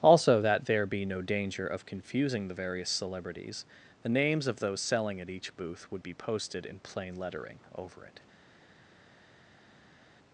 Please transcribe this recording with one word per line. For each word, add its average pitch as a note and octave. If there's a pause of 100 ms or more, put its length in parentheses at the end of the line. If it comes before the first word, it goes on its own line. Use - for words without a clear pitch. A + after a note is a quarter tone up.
Also, D#3
that G#2
there G#2+
be G2
no F#2+
danger F#2+
of -
confusing A#2
the F2+
various F#2
celebrities, F#2 (360)
the B2
names C#3+
of A#2
those G2
selling G#2+
at F2+
each F#2
booth F2
would F#2
be F2+
posted G2+
in F#2+
plain F#2
lettering F2 (180)
over -
it. - (2250)